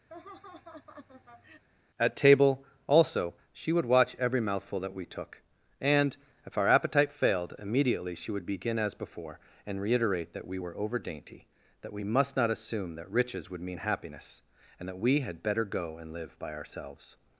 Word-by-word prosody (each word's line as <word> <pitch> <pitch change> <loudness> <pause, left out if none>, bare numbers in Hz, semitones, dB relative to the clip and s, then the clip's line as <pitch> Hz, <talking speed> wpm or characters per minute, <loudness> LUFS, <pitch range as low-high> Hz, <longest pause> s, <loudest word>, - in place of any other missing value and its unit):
At - - +2
table, 140 -1 +7 0.2
also, 155 - +4 0.2
she 160 - -3
would 170 -1 +2
watch 125 +1 +5
every 125 0 +1
mouthful 100 -2 -3
that 95 +1 -7
we 95 -2 -7
took; - - -12 0.4
and, 145 0 +3 0.3
if - - -14
our - - +3
appetite 145 -1 +5
failed, 95 -11 0
immediately 105 -5 0
she 85 +6 -7
would 100 -4 -5
begin 110 +4 -2
as 105 -2 -1
before, - - -11 0.3
and 100 -1 -5
reiterate 100 -6 0
that - - -9
we 95 +1 -6
were 90 -2 -7
over 110 +4 -2
dainty, 75 -9 -11 0.3
that - - -11
we 105 0 -6
must 135 +6 +1
not 115 -3 +3
assume 110 -6 -4
that 85 +1 -12
riches 125 -4 -1
would 90 -2 -8
mean 90 -1 -7
happiness, - - -5 0.4
and 90 - -9
that 95 0 -9
we 130 +6 +4
had 85 -10 -8
better 110 +1 0
go 85 -5 -5
and 80 -1 -12
live 85 -1 -10
by 75 - -8
ourselves. 75 - -11
105 Hz, 170 wpm, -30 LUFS, 90-130 Hz, 0.4 s, table